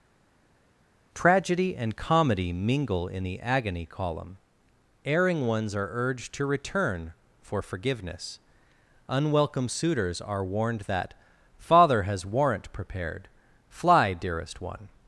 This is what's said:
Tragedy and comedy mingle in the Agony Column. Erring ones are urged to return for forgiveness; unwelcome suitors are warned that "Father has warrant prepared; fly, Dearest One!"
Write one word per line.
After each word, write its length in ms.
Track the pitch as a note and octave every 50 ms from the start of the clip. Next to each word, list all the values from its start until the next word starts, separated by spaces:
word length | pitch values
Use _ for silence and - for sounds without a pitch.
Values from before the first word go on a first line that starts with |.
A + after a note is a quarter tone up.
| _ _ _ _ _ _ _ _ _ _ _ _ _ _ _ _ _ _ _ _ _ _ _
Tragedy 600 | - - E3+ F3+ G3 F3 - F3+ E3+ F#3 F#3 - A#2+
and 160 | A#2+ A2 G2+
comedy 600 | - - - D#3+ E3 D#3+ C3+ G#2 F#2 F#2 F2 F2
mingle 520 | F2+ G2 A2+ C3 C#3+ C#3+ A2+ F#2+ F2 F2
in 200 | F#2+ F#2+ F#2+ F#2
the 160 | F#2 F#2+ -
Agony 440 | - A#2 C3 C3+ A2+ G2+ F2+ E2+ E2
Column. 540 | - - - F#2+ F2 D#2+ E2 E2+ F2 F#2 - _ _ _ _ _ _ _ _ _ _ _ _ _
Erring 420 | C3+ D3 E3+ F#3 F#3 F3 D#3 B2+
ones 280 | A2+ A2+ A2 A2 G#2 G2
are 160 | G2+ G2 E2+
urged 400 | G#2+ A#2+ B2 C3 C3 B2 G#2+ - -
to 120 | - C#3+
return 680 | C#3 C#3+ C3+ - - - G3 F#3 C3 F#2+ F2 E2 E2 - _ _ _ _ _
for 200 | _ - G#2 G2
forgiveness; 760 | - - - F#2 F#2+ C3 C3+ A2+ F#2 F2 E2 - - - - - _ _ _ _ _ _ _ _ _ _ _ _ _ -
unwelcome 600 | C3 C3+ D3+ D#3 D3 D3 D3 C#3+ - C3+ B2+ A#2
suitors 540 | - - - E3 E3 B2 G2 F2+ E2+ -
are 220 | - G2+ G#2 G2 F#2+
warned 380 | F#2 F#2+ G#2+ A2+ A#2 A#2 A2
that 340 | G2+ - G2 F2+ - - - _ _ _ _ _ _ _ _
"Father 460 | _ - - D#3+ F3 F3 D#3 B2+ G#2+
has 240 | F#2 G2+ G2+ F#2 -
warrant 440 | G2 G#2 C3 D3 C3+ A2 F2+ - -
prepared; 560 | - - G2 - - F#2+ F2 D#2+ E2+ F2+ - - _ _ _ _ _ _ _ _
fly, 420 | - - - F3 F3 D#3 A#2+ G2+
Dearest 480 | F#2 E2+ - F#2 E2+ E2 E2 - - -
One!" 280 | F2+ F2+ F2+ - G#2 - - _ _